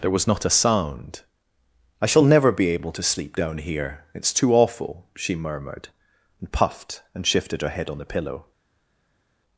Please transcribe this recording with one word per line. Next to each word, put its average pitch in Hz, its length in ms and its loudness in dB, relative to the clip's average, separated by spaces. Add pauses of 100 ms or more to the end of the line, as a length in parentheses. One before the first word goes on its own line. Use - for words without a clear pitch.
There 95 100 0
was 95 160 2
not 107 180 0
a - 120 2
sound. 87 640 0 (800)
"I 107 60 0
shall 156 160 6
never 139 280 6
be 92 180 2
able 82 220 -2
to 92 120 -8
sleep - 340 -4
down 80 220 -2
here, 73 560 -8
it's - 180 -4
too 120 240 2
awful," - 580 2
she - 220 -4
murmured, 76 540 -8 (500)
and - 100 -12
puffed - 520 -4 (120)
and 92 140 -6
shifted - 340 -2
her 78 60 -2
head 80 220 -6
on 73 100 -10
the 71 80 -12
pillow. 71 400 -6 (1120)